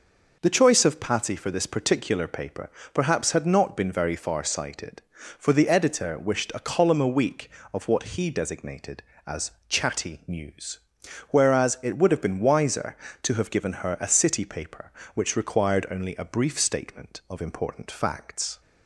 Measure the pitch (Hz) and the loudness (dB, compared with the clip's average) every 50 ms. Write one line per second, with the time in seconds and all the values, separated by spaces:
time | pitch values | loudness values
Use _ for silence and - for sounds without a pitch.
0 | _ _ _ _ _ _ _ _ - 175 - - 262 254 233 - - 160 - - | _ _ _ _ _ _ _ _ 0 2 6 8 8 8 8 8 6 4 2 2
1 | - - 123 113 - - 98 - - 98 90 92 - - - 110 - - 175 - | -2 0 0 0 0 -2 -6 -4 -4 -4 -2 -2 -4 -2 -4 -4 2 2 0 0
2 | - - 107 90 82 - - - 71 69 _ - - - _ - - - _ - | 2 -2 -2 -2 -2 -4 -6 -8 -8 -10 _ -12 -14 -14 _ -20 -20 -4 _ 0
3 | 131 139 165 - - - - 165 151 175 180 202 190 - - - 98 92 90 92 | 2 2 2 2 0 0 0 0 2 4 4 4 4 2 0 -2 -2 0 0 0
4 | 87 85 85 85 - - 80 76 76 - - - 73 73 71 - - - - - | 0 0 -2 -4 -4 -4 -4 -2 -4 -4 -6 -6 -6 -8 -10 -12 -14 -14 -14 -20
5 | _ _ _ - - - - _ - - 139 143 156 - 165 185 170 147 - - | _ _ _ -20 -20 -20 -18 _ 0 4 4 6 6 6 4 4 4 2 -2 -2
6 | 95 85 80 - 87 101 101 - - - - - _ - - - 175 170 160 147 | -4 -4 -4 -4 -2 -2 0 -2 -2 -6 -8 -8 _ -4 2 4 4 4 4 4
7 | 139 127 127 139 123 92 - - - - - - - - - 95 - - 113 - | 2 2 2 2 2 0 -2 -8 -20 -20 -20 -20 -16 -8 -8 -6 0 2 0 0
8 | - - - - 180 170 - 87 82 - 85 - - 71 69 67 - - 69 - | 0 -4 -6 -4 -4 -2 -2 -2 -4 -4 -6 -10 -10 -12 -12 -12 -12 -14 -14 -14
9 | _ _ _ - _ - 76 76 - - _ _ _ _ - - - 127 - - | _ _ _ -18 _ -10 -6 -6 -6 -8 _ _ _ _ -2 0 0 0 -2 -4
10 | - 90 78 - _ - 87 82 76 71 - _ - - - _ _ _ _ _ | -8 -8 -12 -12 _ -8 -8 -8 -8 -12 -14 _ -14 -14 -14 _ _ _ _ _
11 | - - - - - _ - 143 135 135 135 131 127 123 - - - 123 - 139 | -20 -18 -18 -18 -8 _ 4 6 6 6 6 4 4 2 0 -2 -4 -4 0 2
12 | 180 190 160 139 - 101 95 95 107 131 147 151 151 135 - - - - - - | 4 4 4 2 0 -2 -2 2 4 4 4 4 2 0 -2 -4 -6 -8 -12 -14
13 | - - - _ - - 123 113 104 - - 104 - 98 92 - - 92 90 - | -18 -18 -18 _ -2 -2 0 0 -2 0 -2 -2 -2 -2 -6 -4 -4 -4 -4 -4
14 | - - - - - 165 - - 95 - - 85 78 - - - - - _ - | -2 0 2 2 2 2 0 -2 -6 -6 -8 -10 -10 -10 -14 -18 -18 -18 _ -20
15 | - - _ 107 101 - - 113 107 - - 110 101 98 98 98 92 - 98 95 | -20 -8 _ -4 -2 -2 -2 -4 -4 0 2 2 4 4 2 2 0 -2 -6 -6
16 | 92 92 - - 85 - - 117 127 151 143 - - - - 73 - - - - | -6 -6 -6 -8 -10 -4 -2 0 0 0 0 0 -2 0 0 -4 -6 -8 -16 -18
17 | 127 - - - _ _ 92 87 85 82 - - 90 - - - - - - - | -20 -18 -18 -20 _ _ -8 -6 -6 -8 -4 -4 -6 -6 -6 -10 -14 -14 -6 -2
18 | 117 90 - - - - - - - - - _ _ _ _ _ _ | -2 -2 -2 -6 -14 -14 -10 -8 -8 -8 -8 _ _ _ _ _ _